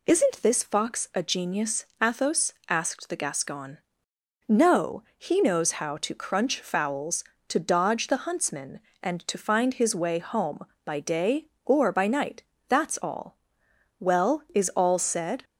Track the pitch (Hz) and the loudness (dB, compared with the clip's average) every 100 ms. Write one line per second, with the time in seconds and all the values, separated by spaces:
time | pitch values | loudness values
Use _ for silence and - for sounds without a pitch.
0 | - 339 554 - - 240 - 202 233 - | 4 4 4 2 2 2 0 0 0 -4
1 | - 190 165 185 180 196 220 - - _ | -4 -4 -2 -2 -2 -2 -2 -4 -6 _
2 | 226 233 277 320 - - - 170 165 - | 0 2 0 0 -2 -6 -2 -2 -2 -8
3 | - - 143 - - 143 135 143 _ _ | -10 -6 -4 -4 -6 -8 -10 -16 _ _
4 | _ _ _ _ - 214 349 269 151 - | _ _ _ _ 2 6 6 4 0 -8
5 | _ _ - 359 294 170 165 - 151 147 | _ _ -2 2 4 2 0 -2 -6 -6
6 | - - - 196 247 - - 170 147 139 | -8 -8 -2 -2 0 -4 -2 -2 0 -4
7 | 156 - - _ _ 202 165 175 190 233 | -4 -6 -8 _ _ -4 2 2 2 0
8 | - 262 - 349 - 147 135 - _ _ | 0 -2 -2 -4 -4 -4 -12 -16 _ _
9 | 190 175 - - - 214 254 254 226 175 | -6 -6 -6 -6 0 2 2 2 0 2
10 | 170 170 - 220 165 - - _ - 147 | -2 -2 -2 -4 -2 -6 -16 _ -8 -6
11 | 147 165 185 285 - _ - 285 220 190 | -2 0 0 -2 -4 _ 2 4 4 2
12 | 202 285 - - _ _ _ 254 302 - | 0 0 -4 -8 _ _ _ 0 0 -6
13 | 165 - - _ _ _ _ _ _ _ | -6 -8 -12 _ _ _ _ _ _ _
14 | 180 180 196 302 - 208 185 - 180 180 | 2 4 4 0 0 -2 0 2 2 2
15 | - 170 165 247 _ | 0 -4 -4 -8 _